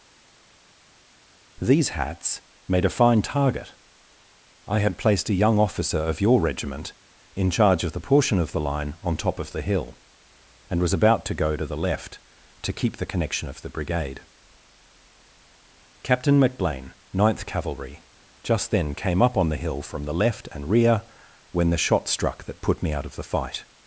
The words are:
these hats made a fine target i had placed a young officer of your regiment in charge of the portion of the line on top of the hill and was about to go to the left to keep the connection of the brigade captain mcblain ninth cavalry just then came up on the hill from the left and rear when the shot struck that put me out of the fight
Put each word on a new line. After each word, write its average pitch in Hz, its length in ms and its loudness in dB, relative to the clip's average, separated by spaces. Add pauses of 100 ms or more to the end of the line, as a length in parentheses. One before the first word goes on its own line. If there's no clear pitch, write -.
(1600)
these 135 280 2
hats - 520 -6 (280)
made 92 160 4
a 90 100 2
fine 120 260 6
target 139 540 -2 (920)
i 107 140 -2
had 101 180 0
placed 107 320 2
a 95 120 2
young 107 180 4
officer 98 380 0
of 80 240 -2
your 113 180 4
regiment 73 540 -4 (420)
in 92 160 2
charge 95 320 4
of 82 80 -2
the 87 100 -8
portion 135 380 2
of 80 140 -2
the - 80 -2
line 73 420 -4
on 85 140 -2
top 90 240 -4
of 76 100 -8
the 80 100 -6
hill 71 360 -4 (760)
and 87 100 0
was 87 120 2
about 107 320 2
to 95 100 -6
go 78 220 0
to 78 100 -6
the 73 100 -6
left 82 440 -6 (420)
to - 80 -4
keep - 260 -4
the 90 100 -6
connection 80 420 -4
of 67 120 -14
the - 80 -10
brigade 76 520 -6 (1800)
captain 143 360 4
mcblain 82 540 0 (200)
ninth 104 320 2
cavalry 71 600 -6 (360)
just - 300 -2
then 76 240 0
came 92 260 0
up 123 160 2
on 87 140 2
the 76 140 -2
hill 71 180 -4
from 73 220 -8
the 73 100 -6
left 107 380 0
and 73 180 -10
rear 117 320 4 (500)
when 85 200 2
the 85 60 2
shot - 300 0
struck - 360 -4
that - 180 -12
put - 220 0
me 78 100 -2
out 69 120 -4
of 71 100 -12
the - 80 -10
fight - 420 -6 (200)